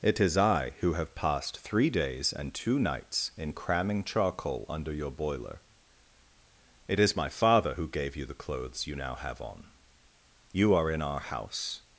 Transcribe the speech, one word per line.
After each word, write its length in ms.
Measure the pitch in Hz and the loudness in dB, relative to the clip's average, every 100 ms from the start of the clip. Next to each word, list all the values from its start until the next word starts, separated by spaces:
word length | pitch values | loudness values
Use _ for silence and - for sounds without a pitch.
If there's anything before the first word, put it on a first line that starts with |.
It 180 | - - | 2 4
is 160 | 95 | 4
I 360 | 90 107 85 64 - | 6 4 4 0 0
who 140 | 90 | 0
have 200 | 80 80 | 2 -4
passed 460 | - 80 71 - - | -2 0 0 -4 -10
three 320 | - 107 151 | -2 2 4
days 420 | 101 69 65 67 | 2 -2 -2 -4
and 220 | - 71 | -4 -6
two 240 | - - 139 | -4 0 2
nights 520 | 95 62 - - - - | 0 -2 -6 -6 -6 -6
in 160 | 78 | -6
cramming 500 | - - 87 98 104 | -6 0 2 2 0
charcoal 640 | 95 113 92 - - 62 - | 0 0 0 0 -4 -4 -4
under 240 | 78 76 | -6 -4
your 180 | 76 71 | -4 -4
boiler. 500 | 67 76 69 50 50 _ _ _ _ _ _ _ _ _ _ _ _ - | -2 -4 -2 -8 -12 _ _ _ _ _ _ _ _ _ _ _ _ -4
It 140 | 98 | 4
is 160 | 104 - | 4 4
my 140 | 69 | -4
father 440 | - 113 113 78 | 2 6 6 4
who 140 | 67 78 | -2 -4
gave 300 | 76 71 71 | -2 -4 -4
you 80 | |
the 160 | 67 69 | -10 -10
clothes 460 | - 67 64 - - | -6 -6 -6 -8 -8
you 100 | 69 | -6
now 180 | 65 | -6
have 260 | 62 65 62 | -6 -8 -8
on. 260 | 57 50 - _ _ _ _ _ _ _ _ | -10 -12 -20 _ _ _ _ _ _ _ _
You 240 | 92 104 | 2 6
are 160 | 90 80 | 6 4
in 100 | 80 | 0
our 200 | 73 71 | -2 -4
house. 640 | - 60 53 - - - _ | -4 -6 -6 -8 -8 -10 _